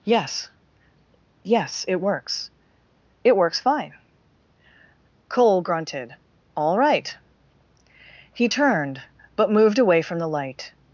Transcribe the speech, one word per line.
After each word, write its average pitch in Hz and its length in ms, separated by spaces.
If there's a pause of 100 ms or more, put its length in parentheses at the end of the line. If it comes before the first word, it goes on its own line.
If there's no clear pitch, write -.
"Yes. 202 460 (920)
Yes, 196 440
it 185 100
works. 175 520 (720)
It - 140
works 170 220
fine." 254 340 (1400)
Cole 214 320
grunted. 160 540 (420)
"All 160 200
right." 247 380 (1160)
He 240 160
turned 165 540 (340)
but 208 160
moved 214 260
away 180 240
from 170 180
the 165 80
light. 139 460 (200)